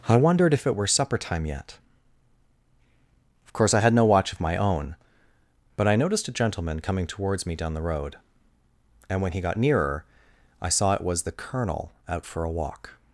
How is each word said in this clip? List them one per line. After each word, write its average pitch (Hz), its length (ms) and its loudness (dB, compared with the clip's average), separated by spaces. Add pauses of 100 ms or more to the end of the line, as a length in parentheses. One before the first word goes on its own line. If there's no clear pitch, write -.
I - 100 6
wondered 170 360 6
if 139 140 -2
it 123 80 0
were 101 120 -2
supper - 300 0
time 82 280 -4
yet. 71 300 -8 (1700)
Of - 80 -20
course 107 200 4
I 110 60 6
had 117 140 6
no 117 120 6
watch 98 280 4
of - 60 -16
my 85 180 -2
own, 82 380 -2 (800)
but 104 120 0
I 104 80 4
noticed 180 320 0
a - 40 -8
gentleman 87 480 -4
coming 92 280 -4
towards 98 380 -6
me 85 100 -4
down 80 180 -6
the 78 80 -6
road; 76 360 -6 (920)
and 95 120 -2
when 95 120 -2
he 92 80 -6
got 90 180 -4
nearer 98 460 0 (580)
I 90 80 -6
saw 98 240 2
it - 80 -2
was 87 220 -4
the 87 80 -6
Colonel 110 600 -6 (160)
out 85 180 -6
for 82 180 -6
a 82 60 -4
walk. - 500 -8 (140)